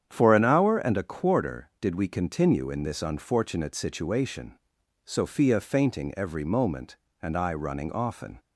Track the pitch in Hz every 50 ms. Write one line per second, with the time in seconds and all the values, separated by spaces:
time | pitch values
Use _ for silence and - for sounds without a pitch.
0 | _ _ - - 123 110 110 107 113 120 143 165 196 214 220 214 - - 101 95
1 | 92 - - - - 180 185 131 78 67 62 60 - _ _ _ - 101 85 90
2 | 101 90 - - 87 85 - - 175 180 127 73 65 67 71 73 73 78 76 -
3 | 85 78 76 71 - - 123 117 113 - - 87 78 71 - - - 82 - -
4 | 85 78 104 131 139 - - - 64 - - _ _ _ _ _ _ _ _ _
5 | _ - - 120 92 - - - 147 131 117 101 - - - 139 139 131 - -
6 | 71 71 - - 98 87 78 80 73 76 101 127 131 98 73 64 64 - - _
7 | _ _ _ _ - 82 80 87 90 87 82 76 73 73 69 71 73 80 - 107
8 | 120 117 - - - 50 52 - _ _ _